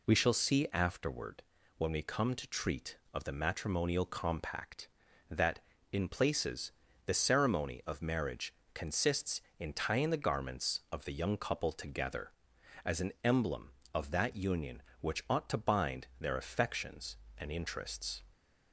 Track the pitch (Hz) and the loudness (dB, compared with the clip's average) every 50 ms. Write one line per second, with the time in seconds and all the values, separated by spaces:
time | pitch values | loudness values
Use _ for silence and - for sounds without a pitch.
0 | _ - 110 - - 123 113 - - - 143 135 151 - - 87 90 87 - - | _ 8 6 8 8 4 4 4 2 4 4 4 4 2 2 2 2 2 2 -2
1 | - 80 65 60 53 52 - - - _ _ _ _ _ _ _ 80 80 80 78 | -4 -4 -4 -4 -8 -8 -10 -12 -20 _ _ _ _ _ _ _ 0 2 2 0
2 | - - - - 110 123 127 - - - - - - 98 73 62 - - - - | -2 -2 0 0 2 2 0 -2 -6 -6 -6 -2 0 0 0 -2 -4 -12 -14 -14
3 | _ - - 80 - 80 71 71 76 82 90 - - 110 92 87 85 87 87 90 | _ -8 -8 -4 -4 -4 -2 0 0 0 0 0 -2 0 2 2 2 2 2 2
4 | 90 - - - - 85 82 78 - - - - - _ - - - _ _ _ | 0 0 -4 -2 0 0 0 0 -2 -6 -6 -8 -10 _ -14 -18 -18 _ _ _
5 | _ _ - - _ _ 95 - 82 82 - - _ _ _ _ _ _ - 101 | _ _ -20 -20 _ _ 0 2 2 2 0 -4 _ _ _ _ _ _ -2 0
6 | 95 87 - - 127 147 151 - - - 62 - - - _ _ - _ - - | 0 -2 2 2 2 2 2 0 -2 -2 -4 -4 -10 -12 _ _ -20 _ -20 -8
7 | _ - 92 - - - 127 143 143 127 98 78 73 67 62 - - - 78 - | _ 0 0 2 4 4 4 6 6 4 4 2 0 -2 -6 -8 -6 -8 -6 -4
8 | 82 80 80 80 73 67 62 60 - - _ _ _ _ _ - 90 80 - - | -2 -2 0 0 0 -2 -4 -6 -10 -10 _ _ _ _ _ -6 -6 -4 -2 2
9 | - 147 143 - - - - - _ _ _ _ 82 78 - - - - 110 123 | 2 2 2 0 -4 -4 -8 -8 _ _ _ _ -8 -6 -4 -4 0 0 2 2
10 | 147 160 165 151 - - 71 69 67 64 64 64 - - - - _ _ - 78 | 2 2 0 2 2 0 0 2 -2 -4 -6 -4 -4 -4 -4 -4 _ _ -8 -6
11 | - 78 71 71 82 95 104 101 - - 85 - - 80 - - - 78 67 - | -4 -6 -2 0 2 2 2 0 0 -4 -2 0 0 0 0 -2 -10 -6 -4 -2
12 | 67 65 - 57 52 - _ _ _ _ _ _ - - - - - - 85 80 | -2 -2 -2 -6 -8 -8 _ _ _ _ _ _ -20 -20 -20 -6 -2 -2 0 0
13 | 90 95 - _ - 120 123 131 113 92 71 58 57 - - - - - - 80 | 0 -2 -2 _ 2 4 4 6 4 2 -2 -4 -6 -14 -20 -20 -20 -4 -2 -2
14 | 73 73 78 87 104 - - 104 92 98 92 82 73 65 62 60 - - - - | -2 0 0 2 2 0 0 -2 0 0 2 0 -2 -4 -8 -12 -16 -20 -12 -4
15 | - 78 78 - - - 120 156 - - - 117 - - 107 101 82 69 65 65 | -2 -2 -2 -2 0 0 0 0 2 -2 -4 0 2 4 4 4 4 2 -2 -6
16 | 65 - - - 80 73 65 65 - - - - 120 - - - - 71 - - | -10 -14 -12 -6 -4 -2 -2 -2 -4 -4 0 0 0 0 0 -6 -6 -8 -10 -10
17 | - - - - - - - - 76 73 76 85 82 - - - 50 - - - | -12 -12 -12 -12 -16 -18 -10 -8 -6 -4 -2 -2 -2 -2 -4 -6 -6 -6 -8 -6
18 | - - - - - - - _ _ _ _ _ _ _ | -6 -6 -6 -8 -12 -18 -20 _ _ _ _ _ _ _